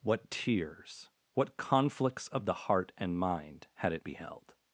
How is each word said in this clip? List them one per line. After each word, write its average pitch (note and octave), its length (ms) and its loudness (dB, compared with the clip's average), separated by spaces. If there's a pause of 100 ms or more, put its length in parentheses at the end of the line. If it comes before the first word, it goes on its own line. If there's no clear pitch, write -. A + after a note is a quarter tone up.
What A2 280 0
tears, - 800 -2 (220)
what - 240 0
conflicts C3+ 720 2
of A2 180 -2
the - 180 -2
heart F#2 320 2
and F2+ 220 -2
mind D#2 560 -2
had F2 180 0
it D#2+ 100 -6
beheld!" - 520 -12 (200)